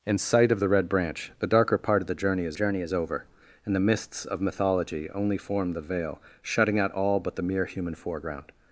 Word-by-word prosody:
In 105 -1 +1
sight 120 +4 +5
of 115 - +3
the 100 -1 +2
Red 95 -3 +3
Branch, 90 -6 -1
the - - -2
darker 115 +1 +5
part 105 -2 +2
of - - -8
the 90 - -2
journey 95 -2 0
is 80 -2 -6
journey 100 +3 0
is 85 +1 -6
over; 85 -3 -2 0.4
and 100 - -2
the 95 - +2
mists 105 +3 0
of - - -5
mythology 95 -5 -1
only 100 0 -1
form 95 -2 -2
the 85 - -6
veil 85 0 -5 0.2
shutting 105 -1 +2
out 100 -1 +1
all 100 +1 +2
but 90 - -6
the - - -4
mere 95 0 0
human 90 -3 -6
foreground. - - -8
95 Hz, 225 wpm, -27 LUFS, 90-100 Hz, 0.4 s, sight